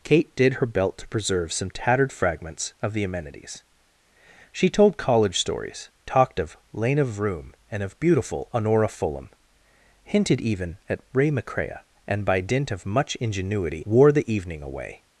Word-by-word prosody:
Kate 150 +2 +3
did 130 0 +4
her 135 - 0
belt 95 -6 -1
to - - -15
preserve 95 -6 -2
some 95 -2 -3
tattered 130 +2 +2
fragments - - -3
of 105 - -3
the 105 -1 -2
amenities. 90 -8 -9 0.9
She 185 - +2
told 205 +1 +6
college 110 -7 +3
stories, - - -4 0.2
talked 130 0 +3
of - - -5 0.2
Lena 135 +7 +1
Vroom 100 - -5 0.2
and 105 - -5
of 95 -1 -8
beautiful 170 +2 +1
Honora 110 -2 +2
Fulham, 70 -11 -6 0.7
hinted 190 -10 +2
even 95 -6 -4
at - - -3
Ray 135 +4 +3
McCrea, 130 -7 -4 0.3
and 100 0 -3
by 95 -1 +2
dint 130 +8 -1
of 95 -5 -7
much 135 +9 0
ingenuity 100 - -4
wore 130 +8 +8
the 145 -5 0
evening 90 -8 -4
away. 65 -2 -11
110 Hz, 160 wpm, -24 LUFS, 95-130 Hz, 0.9 s, wore